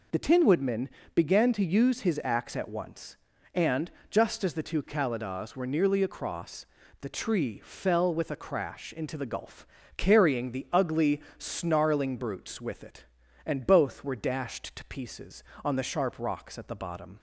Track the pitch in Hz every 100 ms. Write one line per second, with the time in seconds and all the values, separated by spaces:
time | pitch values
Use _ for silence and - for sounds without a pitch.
0 | _ 240 - 349 285 170 135 113 139 -
1 | - - 151 196 247 220 180 196 254 247
2 | 185 147 127 117 - 135 107 107 92 95
3 | - - _ _ _ - 165 127 170 -
4 | - 214 226 - 185 156 - 156 - 151
5 | 131 113 104 92 110 131 127 147 196 196
6 | 190 - 120 87 - - - _ - -
7 | 135 - - 214 131 101 - - 196 175
8 | 180 160 160 151 - 127 87 - - -
9 | 156 143 131 101 - - - - - -
10 | 185 220 175 123 123 127 - 175 175 160
11 | 151 147 - - - - 170 156 156 151
12 | 135 123 120 98 - - 117 - - -
13 | - _ _ _ - 139 127 190 139 -
14 | 143 123 135 131 123 - - - - -
15 | 123 - 101 - - - 147 131 123 165
16 | 131 - 120 92 - - - 104 92 87
17 | 87 101